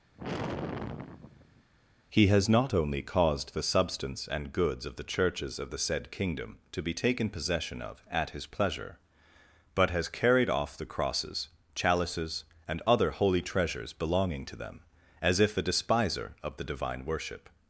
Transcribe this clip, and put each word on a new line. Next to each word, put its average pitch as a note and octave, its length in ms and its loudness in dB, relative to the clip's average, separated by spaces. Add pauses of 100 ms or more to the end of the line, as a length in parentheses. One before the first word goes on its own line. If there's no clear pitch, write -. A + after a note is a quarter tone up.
(2000)
He G#2+ 160 8
has G2+ 220 6
not A#2+ 240 4
only C#2+ 300 2
caused D#2+ 520 2
the F#2+ 80 -2
substance D#2 640 0
and C#2+ 240 -6
goods C#2+ 340 0
of C#2 120 -10
the D2 80 -8
churches E2 560 -2
of C2+ 100 -6
the D2 80 -8
said - 320 -2
Kingdom B1+ 480 -4 (140)
to F2+ 100 -6
be E2+ 100 -2
taken A#2+ 360 0
possession D#2+ 520 -4
of A1 300 -12
at D#2+ 200 -2
his D2 160 -10
pleasure, C#2 520 -4 (760)
but F#2 160 4
has F2 180 0
carried B2 400 4
off C#2+ 280 -2
the D#2 80 -6
crosses, - 600 -4 (260)
chalices F2 720 0 (240)
and E2 180 -4
other G#2 260 4
holy F#2 300 2
treasures D#2+ 520 -2
belonging E2 540 0
to - 100 -12
them, G#1 240 -10 (420)
as F2+ 160 4
if G#2 180 4
a F#2 60 0
despiser F2+ 800 0
of D2 140 -8
the D2 80 -8
divine C2 400 -4
worship. - 440 -6 (220)